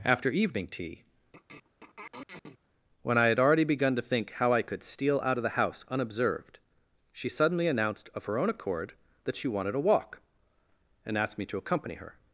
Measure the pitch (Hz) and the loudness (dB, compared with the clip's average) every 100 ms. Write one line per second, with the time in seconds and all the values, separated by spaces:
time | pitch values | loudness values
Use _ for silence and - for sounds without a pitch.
0 | 123 123 131 151 214 113 87 - 82 87 | 2 2 2 2 0 -2 -6 -8 -10 -10
1 | _ _ _ - _ - _ _ - - | _ _ _ -20 _ -20 _ _ -20 -18
2 | - 247 269 180 - 127 _ _ _ _ | -16 -14 -14 -16 -18 -20 _ _ _ _
3 | - 117 117 113 131 160 156 139 135 123 | 0 4 6 6 6 6 4 2 2 2
4 | - 123 104 - 123 120 - 95 - - | 0 -2 -2 0 2 2 0 -8 -8 -2
5 | 139 139 131 123 113 127 101 - - 131 | 0 0 0 0 -2 0 0 -2 -6 -4
6 | 117 107 120 82 - - _ _ _ _ | -4 0 0 -2 -10 -20 _ _ _ _
7 | _ - 143 - 156 175 170 123 110 104 | _ -8 -6 2 2 4 2 2 0 -2
8 | - 107 - 110 196 - 101 85 95 - | -10 -10 -4 0 0 -2 -4 -4 -6 -12
9 | _ _ - - 135 101 95 127 170 208 | _ _ -8 -4 -2 -2 -2 0 4 2
10 | - - _ _ _ _ _ _ _ _ | 2 -20 _ _ _ _ _ _ _ _
11 | - 107 107 - 98 98 - - - 82 | -4 -2 -2 -4 -6 -6 -2 -2 -2 -12
12 | 82 - _ | -14 -18 _